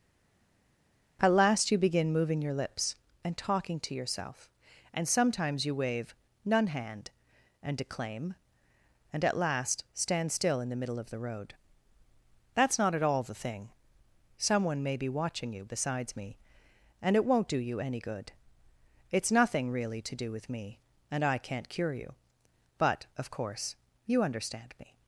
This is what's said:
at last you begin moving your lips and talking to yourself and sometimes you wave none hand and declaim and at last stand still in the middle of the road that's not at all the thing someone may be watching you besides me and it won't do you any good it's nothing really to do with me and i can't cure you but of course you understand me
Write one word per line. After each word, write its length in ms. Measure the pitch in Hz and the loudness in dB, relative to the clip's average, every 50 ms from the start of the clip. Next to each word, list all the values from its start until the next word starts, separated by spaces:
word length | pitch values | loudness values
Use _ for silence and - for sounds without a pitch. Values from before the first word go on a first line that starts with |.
| _ _ _ _ _ _ _ _ _ _ _ _ _ _ _ _ _ _ _ _ _ _ _ - | _ _ _ _ _ _ _ _ _ _ _ _ _ _ _ _ _ _ _ _ _ _ _ 4
at 120 | - 185 180 | 4 6 8
last 360 | 196 196 202 214 - - - | 8 8 6 6 4 4 2
you 60 | 214 | 4
begin 380 | 190 190 185 165 170 160 160 156 | 4 4 4 4 4 2 4 2
moving 260 | 160 165 156 160 156 | 2 2 2 0 0
your 140 | 151 147 139 | 0 -2 -2
lips 420 | 139 127 - _ - - - - _ _ _ _ _ | -2 -2 -4 _ -4 -6 -6 -6 _ _ _ _ _
and 140 | - 175 170 | -6 -6 -6
talking 420 | - - - 202 190 - - 170 151 | -4 -2 0 0 0 0 -4 -6 -6
to 140 | - - 139 | -6 -6 -6
yourself 540 | 127 127 - - - - - - - - _ _ _ _ - - - _ - - | -6 -4 -4 -6 -6 -6 -10 -12 -16 -20 _ _ _ _ -20 -20 -20 _ -8 -4
and 120 | - 170 | -4 -2
sometimes 600 | 156 - 240 247 247 226 - 170 147 143 139 135 | 2 4 4 4 4 4 2 -2 -2 0 -2 -2
you 80 | 147 143 | -2 0
wave 400 | 135 135 127 120 120 113 - - _ _ _ _ _ _ | 0 0 0 0 -2 -6 -8 -14 _ _ _ _ _ _
none 220 | 202 220 226 220 185 | 2 4 4 4 2
hand 420 | 151 135 113 110 110 104 - - _ _ _ _ _ _ _ _ _ _ | 0 -4 -6 -6 -10 -12 -14 -16 _ _ _ _ _ _ _ _ _ _
and 140 | - 143 143 | -6 -4 -4
declaim 580 | 131 131 _ - - 123 110 107 113 151 180 190 _ _ _ _ _ _ _ _ _ _ _ _ _ _ _ | -4 -4 _ -6 -6 -6 -6 -4 -6 -6 -6 -8 _ _ _ _ _ _ _ _ _ _ _ _ _ _ _
and 100 | - 151 | -2 2
at 140 | 175 160 - | 2 2 2
last 480 | - 180 160 139 123 127 - - - - _ | 2 2 2 0 0 0 -2 -4 -4 -6 _
stand 400 | _ - - - 180 170 165 160 | _ -6 -2 0 0 0 0 -2
still 300 | - - - 175 147 123 | -2 0 2 2 2 2
in 80 | 123 123 | 0 -2
the 60 | 123 | -4
middle 220 | 123 127 123 120 120 | -4 -4 -4 -4 -6
of 120 | 113 - | -6 -8
the 80 | 117 113 | -8 -8
road 360 | 120 120 113 104 101 - - _ _ _ _ _ _ _ _ _ - _ _ - _ _ _ _ _ _ _ | -6 -6 -8 -8 -10 -12 -16 _ _ _ _ _ _ _ _ _ -20 _ _ -20 _ _ _ _ _ _ _
that's 240 | 233 262 262 - - | 2 2 2 4 2
not 160 | 208 185 170 | 2 2 4
at 80 | 156 | 4
all 200 | 156 151 139 135 | 2 2 2 2
the 120 | 120 - 113 | 0 -4 -10
thing 340 | - - 127 110 98 101 110 - _ _ _ _ - _ _ _ _ _ _ _ - | -8 -6 -8 -6 -8 -12 -14 -18 _ _ _ _ -20 _ _ _ _ _ _ _ -4
someone 440 | - - 214 202 196 170 147 139 | 0 2 4 4 4 2 0 0
may 140 | 139 139 135 | 0 -2 -2
be 140 | 127 135 131 | 0 -2 -2
watching 420 | 131 147 160 165 - - 123 120 | -2 -2 -2 -2 -4 -4 -6 -6
you 140 | 110 95 98 | -6 -8 -8
besides 500 | 110 117 - - 139 127 127 123 - - | -8 -6 -4 -2 -2 -2 -2 -4 -6 -8
me 220 | 113 101 98 110 - _ _ - - _ - _ _ _ _ _ _ | -10 -10 -10 -14 -16 _ _ -20 -20 _ -20 _ _ _ _ _ _
and 120 | - 185 202 | 0 4 4
it 100 | 220 - | 4 4
won't 220 | 247 262 233 202 - | 4 4 2 4 0
do 100 | 151 131 | -2 -2
you 220 | 120 120 120 104 | -2 -2 -2 -2
any 200 | 113 135 127 117 | -2 -2 -4 -4
good 320 | - 113 110 98 101 - - _ _ - - _ - - _ _ - _ _ _ _ _ | -4 -6 -6 -6 -8 -12 -18 _ _ -20 -20 _ -20 -20 _ _ -20 _ _ _ _ _
it's 200 | - 185 - - | 0 0 2 4
nothing 400 | 220 233 240 - - 147 127 123 | 6 6 6 4 2 -2 -2 0
really 300 | 123 123 117 113 113 113 107 | -2 -2 -2 -4 -6 -6 -8
to 120 | - 139 | -8 -6
do 160 | 120 123 113 | -4 -4 -4
with 180 | 110 110 - - | -4 -6 -6 -6
me 300 | 123 117 104 101 113 _ _ _ _ _ _ _ | -8 -6 -6 -10 -12 _ _ _ _ _ _ _
and 140 | 147 147 151 | -2 0 2
i 140 | 143 131 120 | 2 2 0
can't 300 | - - 139 120 - _ | -2 -6 -6 -6 -6 _
cure 260 | - - 175 160 139 | -4 -2 -2 -2 -2
you 180 | 117 - - - _ _ _ _ _ _ _ _ _ _ _ _ | -4 -8 -10 -14 _ _ _ _ _ _ _ _ _ _ _ _
but 300 | _ 160 139 92 - - _ _ | _ 2 2 2 0 -4 _ _
of 140 | - 135 - | -10 -8 -8
course 460 | - - 123 104 107 - - - - _ _ _ _ _ _ | -6 -6 -6 -6 -6 -8 -8 -10 -10 _ _ _ _ _ _
you 160 | - 247 254 | 0 2 2
understand 540 | 214 156 120 113 - - - 113 117 120 - _ | 2 2 -2 -4 -6 -8 -10 -12 -14 -18 -20 _
me 140 | - - _ _ _ | -20 -20 _ _ _